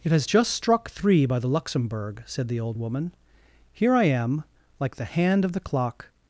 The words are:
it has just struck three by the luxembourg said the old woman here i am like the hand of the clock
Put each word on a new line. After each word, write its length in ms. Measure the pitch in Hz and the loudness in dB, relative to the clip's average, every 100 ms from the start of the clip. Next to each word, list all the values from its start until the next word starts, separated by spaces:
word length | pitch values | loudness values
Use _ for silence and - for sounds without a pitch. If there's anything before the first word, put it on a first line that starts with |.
it 80 | 160 | 2
has 140 | 160 | 0
just 300 | - 208 240 | 4 2 2
struck 380 | - - 226 - | -2 0 0 0
three 360 | - 196 180 135 | -2 4 4 4
by 140 | 127 | 0
the 80 | 123 | 0
luxembourg 720 | 147 - 139 117 110 104 107 | -2 -2 -4 -2 -4 -8 -12
said 220 | - - 117 | -10 -6 -4
the 140 | 117 | -4
old 180 | 113 113 | -4 -6
woman 380 | 117 131 175 _ _ _ _ _ _ | -6 -4 -6 _ _ _ _ _ _
here 220 | - 233 | -2 2
i 100 | 254 | 4
am 400 | 190 127 117 151 - _ _ _ | 4 2 0 -2 -6 _ _ _
like 180 | 135 - | -6 -6
the 100 | 117 | -6
hand 360 | 170 180 196 185 | 0 2 2 0
of 80 | |
the 60 | 175 | -4
clock 500 | - 139 123 - - _ | -4 -2 -2 -6 -20 _